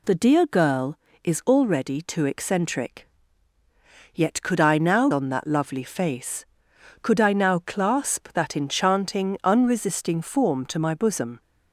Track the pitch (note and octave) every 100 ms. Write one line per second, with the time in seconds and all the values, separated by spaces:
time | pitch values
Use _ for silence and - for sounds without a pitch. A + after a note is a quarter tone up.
0 | - F#3 A#3+ D#4+ E4 F#3+ D#3 C3 C3 D#3+
1 | _ _ - E3 - C4+ B3 D3 C3 C#3
2 | - - C#3 - - F#3 E3+ - A#2+ -
3 | _ _ _ _ _ _ _ _ _ -
4 | - - D#3+ - - E3 D#3 D#3 E3+ G#3
5 | C#4 C#3+ C3+ C3 D3+ D3 C#3+ C3 B2 -
6 | F3 B2+ - - - _ _ _ - -
7 | - A3 G#3+ G3+ F#3+ F3 - G#3 G3 C4+
8 | - - - - D3+ D#3 C#3+ - F#3 G3
9 | F#3+ G3+ F#3+ G3 F#3 A3+ B3 A#3+ G3+ -
10 | - E3 D#3+ - A3+ C3 B2+ E3 D#3+ D#3+
11 | A3+ - A#2 A#2+ _ _ _